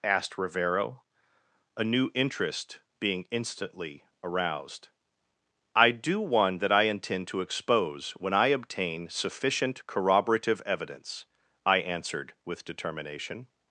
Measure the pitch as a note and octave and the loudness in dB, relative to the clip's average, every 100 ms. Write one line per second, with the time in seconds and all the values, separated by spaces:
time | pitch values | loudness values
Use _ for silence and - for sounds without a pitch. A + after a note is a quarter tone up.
0 | G#2+ G2 - - F#2 F2+ F2 F#2 G2+ C3 | 2 0 0 -6 -4 0 0 0 -2 -8
1 | _ _ _ _ _ _ _ - A2 B2 | _ _ _ _ _ _ _ -4 0 2
2 | C3 B2+ C3+ - E2+ - - - _ _ | 0 0 -2 -2 -4 -4 -10 -16 _ _
3 | G#2 F#2 F2+ A#2 A#2 - F#2+ E2+ E2 C#2 | -2 -2 -4 -6 -6 -8 -10 -8 -10 -10
4 | _ _ F2+ F2+ F2 D2+ C#2 - - _ | _ _ -4 -2 -2 -4 -8 -16 -18 _
5 | _ _ _ _ _ _ _ A2 A#2 A#2+ | _ _ _ _ _ _ _ 6 6 6
6 | D3 G3+ G3+ A#2 F#2+ F#2 G2 G2+ G#2+ G2+ | -2 0 2 4 4 4 4 6 6 0
7 | - F#2+ F2+ F#2+ F#2 - - A#2 E2 C#2+ | -2 -4 -2 -4 -4 -6 2 2 2 -4
8 | - - F#2+ G2 B2+ C#3 - - F2+ E2 | -12 -6 0 2 4 2 -2 -4 -4 -4
9 | E2 - F#2 - C3+ - C3 C3 - G#2 | -6 -4 -4 -2 -2 0 -2 -4 -4 0
10 | F#2+ G2 G2+ A2 - G#2 - F2+ D2 C#2 | 4 4 4 0 2 -2 -2 -4 -4 -10
11 | - - - _ _ _ F#2 F#2+ F2+ E2+ | -12 -14 -16 _ _ _ 2 2 2 -4
12 | - D2+ - _ - E2+ - D#2+ E2+ D#2 | -4 -8 -8 _ -10 -10 -10 -8 -6 -6
13 | D2 D2 - G#2+ B2 _ _ | -10 -10 -10 -10 -12 _ _